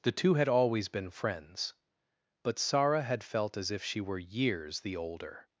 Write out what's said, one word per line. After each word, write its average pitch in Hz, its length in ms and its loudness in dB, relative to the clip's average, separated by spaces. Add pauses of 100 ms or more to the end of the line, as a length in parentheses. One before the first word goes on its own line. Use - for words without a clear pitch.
The 123 80 2
two 180 220 4
had 147 160 4
always 117 380 4
been 95 240 -4
friends, 87 600 -4 (680)
but 117 160 -2
Sara 143 460 2
had 123 200 -2
felt 107 320 -2
as 98 140 -4
if 104 140 -4
she - 180 -4
were 95 160 -4
years 90 640 -2
the 92 180 -6
older. 82 500 -8 (120)